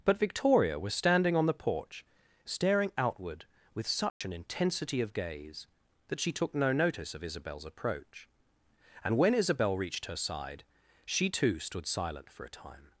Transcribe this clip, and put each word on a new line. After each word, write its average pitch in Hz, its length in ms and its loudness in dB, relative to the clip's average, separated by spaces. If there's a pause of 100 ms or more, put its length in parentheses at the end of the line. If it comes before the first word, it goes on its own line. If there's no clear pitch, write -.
But 196 140 6
Victoria 180 600 4
was 95 160 -4
standing 175 400 4
on 160 100 4
the 160 80 4
porch - 520 -4 (380)
staring 202 540 0
outward 92 480 -2 (300)
with 110 120 -4
such - 380 -2
an 95 80 -4
intensity 139 680 -2
of 107 140 -2
gaze 78 540 -6 (400)
that - 120 -6
she 175 120 0
took - 240 -2
no 139 160 4
notice 151 420 0
of 80 100 -8
Isabel's 78 420 -8
approach. - 600 -6 (760)
And 104 120 2
when 185 200 6
Isabel 127 420 2
reached 92 300 -4
her 85 100 -6
side, 71 460 -6 (420)
she - 240 0
too 104 300 2
stood - 260 -8
silent 78 460 -4
for - 120 -14
a 67 60 -12
time. 71 380 -16 (140)